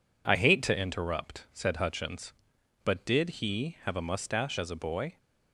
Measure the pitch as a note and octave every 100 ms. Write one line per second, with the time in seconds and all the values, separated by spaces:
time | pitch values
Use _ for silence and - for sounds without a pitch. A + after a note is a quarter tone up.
0 | _ _ - G2 B2 F3+ B2+ G2 F#2+ F2+
1 | E2+ E2 - - - - G2 D#2 F2 -
2 | - F2 - _ _ _ _ _ - F#2
3 | - C3 E3+ - G#2+ G2+ D3+ - - F#2
4 | E2+ F#2+ - A2 C#3 - F2 E2+ D#2+ E2+
5 | C#3+ - _ _ _